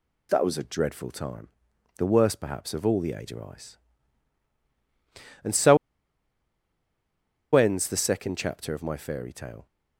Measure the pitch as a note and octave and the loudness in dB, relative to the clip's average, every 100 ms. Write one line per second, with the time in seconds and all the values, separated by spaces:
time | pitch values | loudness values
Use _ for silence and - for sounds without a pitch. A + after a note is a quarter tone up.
0 | _ _ _ - F2+ D#2 - - D2+ - | _ _ _ 0 0 -2 -6 -2 -2 -2
1 | B1+ - C#2 A1+ A1 _ _ _ _ - | -12 -8 -10 -10 -18 _ _ _ _ -4
2 | F2+ A2+ A2 - D2 B1+ - D#2+ G#2 G#2+ | 4 4 4 0 -8 -10 -8 -2 0 0
3 | E2+ G#1 A1+ A1+ G1+ - - - _ _ | -2 -6 -10 -12 -14 -16 -20 -20 _ _
4 | _ _ _ _ _ _ _ _ _ _ | _ _ _ _ _ _ _ _ _ _
5 | _ - - - G#2 - D3+ D3 _ _ | _ -20 -20 -12 -4 4 8 6 _ _
6 | _ _ _ _ _ _ _ _ _ _ | _ _ _ _ _ _ _ _ _ _
7 | _ _ _ _ _ C#3+ A2 F#2+ - F#2+ | _ _ _ _ _ 4 4 2 -2 -2
8 | - F#2+ G2 F2+ F2 - - D2+ D#2+ D2+ | 0 -2 -2 -4 -6 -6 -8 -6 -6 -6
9 | - C#2+ B1 - C2 A1 - _ _ | -6 -8 -8 -12 -14 -16 -20 _ _